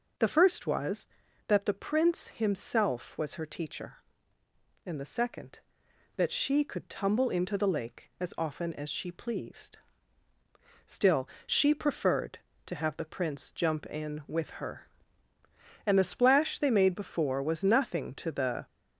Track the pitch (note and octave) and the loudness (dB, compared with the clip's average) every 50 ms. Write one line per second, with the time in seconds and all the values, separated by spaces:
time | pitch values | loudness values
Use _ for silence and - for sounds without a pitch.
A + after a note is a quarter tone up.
0 | _ _ _ _ A#3 G3+ - D4+ F4+ F#4 - - - D#3+ C#3 C3+ C#3 D3 G#3 - | _ _ _ _ 0 2 6 6 6 6 4 0 -2 -2 -2 0 -2 -4 -4 -6
1 | - _ _ _ _ _ _ _ _ - G#3+ G3+ - - G3 _ - - D4+ D#4 | -8 _ _ _ _ _ _ _ _ 2 2 2 2 0 -4 _ -4 0 2 4
2 | E4 F4 E4 - - - - - A3+ G#3 G3+ - - - - A3+ G#3 D#3+ B2+ A#2+ | 4 4 2 0 -10 -14 -4 -2 0 0 0 -2 -4 0 0 2 2 2 0 -2
3 | - - - - D#3 D3 - - D#3+ - - - E3 D3+ - - - - C3 - | -6 -12 -6 -6 -6 -4 -4 -8 -8 -8 -6 -8 -6 -6 -6 -10 -10 -12 -14 -20
4 | _ _ _ _ _ _ _ _ _ _ _ _ _ _ _ _ _ F#3 E3 C#3 | _ _ _ _ _ _ _ _ _ _ _ _ _ _ _ _ _ -6 -6 -4
5 | C#3 - - - A#3+ A#3+ - - C3 C3 - - _ _ _ _ _ _ _ _ | -6 -6 -2 -4 -4 -2 -4 -12 -14 -14 -18 -20 _ _ _ _ _ _ _ _
6 | _ _ _ - F3+ D#3+ - - - - C4+ D4 C#4+ - - F3 - _ - - | _ _ _ 0 0 0 0 -4 -2 2 2 2 2 0 -4 -8 -8 _ -8 -2
7 | G3+ G3 G#3 A3 C4 A#3+ D3+ F3 F3+ - G#3 F#3 G#3 G3 E3 C#3 A2+ A#2+ _ - | 0 2 4 4 2 2 2 0 0 0 0 2 2 2 2 0 -2 -4 _ -16
8 | - _ _ _ F3+ E3+ - - E3 D3+ - - E3+ E3+ - - D3 D3+ - - | -20 _ _ _ -6 -6 -2 -2 -2 -2 -2 -4 -4 -4 -4 -6 -6 -6 -6 -6
9 | - F3+ F3 - - A#3+ A#3 F3+ A#2 A#2+ - - - - - - _ _ _ _ | -6 -8 -10 -6 -6 -4 -4 -4 -4 -6 -12 -18 -20 -20 -20 -20 _ _ _ _
10 | _ _ _ _ _ _ _ _ _ _ _ _ _ - - - _ _ - - | _ _ _ _ _ _ _ _ _ _ _ _ _ -20 -20 -20 _ _ -4 2
11 | - F#3+ E3 C3+ C3 - - - - - - - - D4 D4 D4 - D4+ - - | 4 4 4 4 -2 -6 -14 -20 -6 -2 -2 2 2 2 2 2 0 -2 -2 2
12 | - F#3 D#3 B2+ A#2+ A#2+ - - _ _ _ _ _ - F3 C#3 D#3+ D#3 C#3+ - | 2 2 2 2 -2 -6 -10 -16 _ _ _ _ _ -10 -6 -2 -2 -4 -2 -4
13 | D#3+ _ - - F3+ D#3+ C#3+ C#3 - - _ - E3+ D#3+ D#3 D3+ - - - D#3 | -10 _ -4 -4 -4 -4 -4 -6 -10 -12 _ -2 0 0 0 -2 -6 -8 -8 -6
14 | D3+ D3+ D3+ D3 C#3+ - D3 E3 E3 - - - D3 A#2 D#2 - - _ _ _ | -6 -6 -8 -8 -8 -4 -4 -4 -4 -4 -8 -8 -8 -8 -8 -10 -16 _ _ _
15 | _ _ _ _ _ _ _ _ _ _ _ _ - - - - _ G#3+ G3 G3 | _ _ _ _ _ _ _ _ _ _ _ _ -20 -20 -20 -6 _ 2 4 4
16 | F#3 - - - B3 B3+ C4+ C#4+ D#4 - - - - C#4 A#3 G3+ F#3+ F#3+ F3+ G#3+ | 4 2 2 4 6 6 6 6 4 0 -2 0 0 2 4 6 4 4 4 0
17 | G3 - - E3+ D#3 C3+ C3 C3+ C#3 D3+ E3 D#3+ - G3 A3 C4 B3 - - D#3 | -8 -4 -2 0 0 0 0 0 0 -2 -2 2 2 4 4 4 2 0 -4 -4
18 | B2+ C3 C3 - - E3 C#3+ C#3+ C3 B2+ A#2+ - - _ _ _ _ _ _ | -4 -4 -10 -6 -6 -6 -2 -2 -2 -2 -2 -4 -8 _ _ _ _ _ _